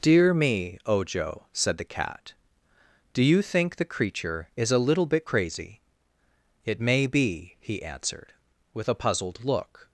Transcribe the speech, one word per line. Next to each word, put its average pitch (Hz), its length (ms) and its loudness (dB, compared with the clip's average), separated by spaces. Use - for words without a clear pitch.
"Dear 170 320 6
me, 107 540 0
Ojo," 92 640 -2
said 87 240 -2
the - 80 -8
cat; - 480 -8
"do 123 80 0
you 160 220 4
think 175 320 -2
the 170 100 -4
creature 82 680 -6
is 113 160 -2
a 127 80 4
little 156 260 2
bit 156 220 -2
crazy?" 90 560 -4
"It 110 160 -4
may 127 260 2
be," 107 540 -2
he 98 240 -8
answered, - 480 -10
with 107 140 -4
a 120 80 0
puzzled 98 480 -4
look. - 500 -4